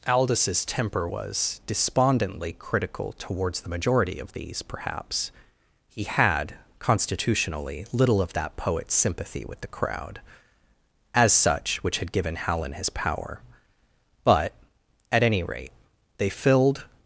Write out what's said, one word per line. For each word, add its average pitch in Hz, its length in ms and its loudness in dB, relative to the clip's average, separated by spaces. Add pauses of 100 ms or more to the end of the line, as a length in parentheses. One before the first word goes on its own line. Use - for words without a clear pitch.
Aldous's 123 580 2
temper 98 420 -2
was - 600 -6
despondently 107 840 2
critical - 680 -4
towards 92 440 -4
the - 80 -10
majority 92 500 2
of - 140 -10
these, - 280 -8
perhaps; - 720 -6 (640)
he 107 80 -6
had, 87 500 2 (260)
constitutionally, 87 1120 -2
little 120 300 4
of 87 120 -2
that 78 240 -4
poet's - 360 -2
sympathy - 500 -2
with - 180 -10
the - 60 -12
crowd, - 540 -6 (920)
as 120 180 6
such, - 500 2
which - 140 -2
had 87 140 -4
given 85 240 -2
Hallin 80 380 -4
his - 180 -6
power. - 500 -4 (840)
But, 85 300 6 (580)
at 117 120 4
any 107 200 4
rate, 64 300 -8 (460)
they 101 100 2
filled 135 560 4 (200)